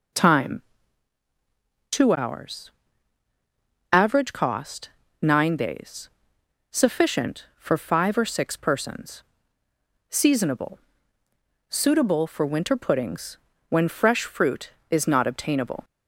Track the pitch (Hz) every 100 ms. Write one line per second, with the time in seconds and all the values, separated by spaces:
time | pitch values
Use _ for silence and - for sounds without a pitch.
0 | _ - 180 147 139 - _ _ _ _
1 | _ _ _ _ _ _ _ _ _ -
2 | 262 151 117 - - - - _ _ _
3 | _ _ _ _ _ _ _ _ _ 180
4 | 214 277 269 - 139 110 143 - - _
5 | _ _ 156 147 156 165 107 - - -
6 | - _ _ _ _ _ _ - 247 -
7 | 339 - 120 - - _ - 160 - 165
8 | 185 214 226 - 143 - - 139 - -
9 | - - _ _ _ _ _ _ _ _
10 | _ - 302 262 170 127 - - _ _
11 | _ _ _ _ _ _ _ - 285 311
12 | 233 156 160 - 147 151 180 269 - 135
13 | 110 87 - - _ _ _ 165 165 -
14 | 220 240 - - 156 - - _ _ 160
15 | 151 135 123 127 - 139 123 - _ _